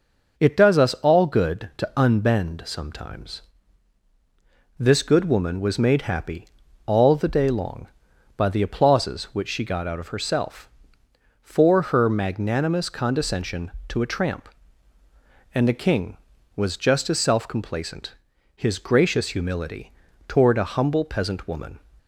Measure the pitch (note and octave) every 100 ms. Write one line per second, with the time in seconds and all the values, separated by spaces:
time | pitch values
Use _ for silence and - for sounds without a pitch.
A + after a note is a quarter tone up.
0 | _ _ _ _ D3+ D3 G#3 E3 B2+ -
1 | D3 E3+ F3+ A#2 F2+ - - - - -
2 | B2+ A2 A2+ A2+ E2+ E2 - - D2+ -
3 | - G1+ - - - _ _ _ _ _
4 | _ _ _ _ _ _ _ _ B2 C#3+
5 | - D3+ F3+ A2 F2 F#2 G2+ G2 A#2 C#3+
6 | - E2 - D#2+ - _ _ - - G#2+
7 | B2+ D3+ E3 D#3 C#3 A#2 F2 - G2 _
8 | _ _ _ - G2+ G#2 G2 - C#3+ C3
9 | - - - G#2 F#2+ - A2 F2+ F2 E2+
10 | F2 G#2+ - D#3 F2 - - _ - _
11 | _ _ _ _ _ - D#3+ F#3 - C3
12 | A2+ G#2+ F#2+ F#2 G#2 A#2+ D#3+ F3 E3+ -
13 | A#2+ C3+ - F2+ F2+ F2 F2 - - A#2
14 | B2 - F3+ - - _ _ _ _ _
15 | _ _ _ _ _ B2+ A#2+ A#2+ - C3
16 | F2 - _ _ _ - G2 - - C#3
17 | - D#3+ - A2+ - A2+ - E2 - -
18 | - - _ _ _ _ A#2+ G2 - B2+
19 | E3+ C3 - G2 F2 F2+ D#2 - - _
20 | _ _ - C#3+ B2 A2+ G2 - C#3 D#3
21 | D#3 - F#2+ F#2 - E2 G#1 F#2 _ _